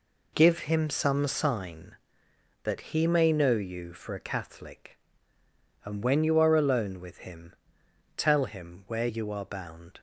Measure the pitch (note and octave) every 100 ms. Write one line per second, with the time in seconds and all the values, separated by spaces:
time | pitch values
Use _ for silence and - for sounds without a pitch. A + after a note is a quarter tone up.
0 | _ _ _ - E3 E3+ - D#3+ D#3 -
1 | C#3+ C#3 C#3+ - D3 A2 F#2 D#2+ E2+ -
2 | _ _ _ _ _ _ - G2 - D#3+
3 | E3 E3+ E3 D3+ C#3 A2+ F#2+ F2+ E2+ E2+
4 | - G2 - B2 G2 - D#2+ D2 - _
5 | _ _ _ _ _ _ _ _ - G#2
6 | A#2+ D3 D#3 D#3+ D#3+ D#3+ C#3+ B2+ G2+ F#2
7 | F2 - - E2+ E2 - _ _ _ _
8 | _ - D#3 D3+ C3 G2 E2+ F2+ - A2+
9 | A#2+ A2+ G#2+ G2+ G2 G2 E2+ E2 E2+ -